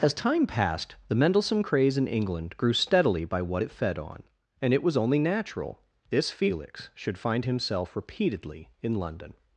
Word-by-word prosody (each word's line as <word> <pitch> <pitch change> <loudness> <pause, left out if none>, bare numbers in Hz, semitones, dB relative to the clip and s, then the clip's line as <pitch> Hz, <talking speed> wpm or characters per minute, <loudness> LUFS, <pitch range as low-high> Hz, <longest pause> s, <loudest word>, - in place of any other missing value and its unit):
As 150 -1 +4
time 285 - +2
passed 85 - -1
the - - +1
Mendelssohn 205 - +4
craze 135 -7 +3
in 130 -2 +2
England 90 -6 -3
grew 120 -1 +2
steadily 115 - +4
by 90 +2 -2
what 90 0 -2
it - - -4
fed - - -2
on - - -10 0.4
and 130 -1 +2
it 135 - +3
was 175 -5 +2
only 130 +4 +3
natural 190 +8 -2 0.3
this - - +2
Felix - - -3
should 105 -4 -6
find 120 +4 -1
himself 115 -8 -2
repeatedly 80 +1 -5
in 115 0 -2
London. 85 -6 -7
120 Hz, 175 wpm, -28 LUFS, 90-150 Hz, 0.4 s, As